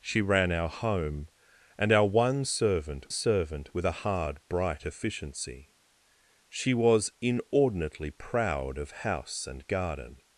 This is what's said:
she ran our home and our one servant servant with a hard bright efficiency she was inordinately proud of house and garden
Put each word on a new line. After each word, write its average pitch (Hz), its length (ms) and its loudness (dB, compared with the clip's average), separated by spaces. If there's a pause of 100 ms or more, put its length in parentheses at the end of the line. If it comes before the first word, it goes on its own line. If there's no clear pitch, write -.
she - 200 0
ran 95 300 4
our 85 160 0
home 78 600 -4 (480)
and 107 140 2
our 107 140 8
one 120 380 2
servant 78 680 0
servant 80 640 -2
with 87 120 -4
a 87 60 2
hard 80 560 -4
bright 87 380 -2
efficiency 69 880 -10 (760)
she - 260 -2
was 117 380 4 (100)
inordinately 120 880 0
proud 73 680 -2
of 73 140 -8
house - 540 -6
and 67 220 -12
garden 71 500 -6 (200)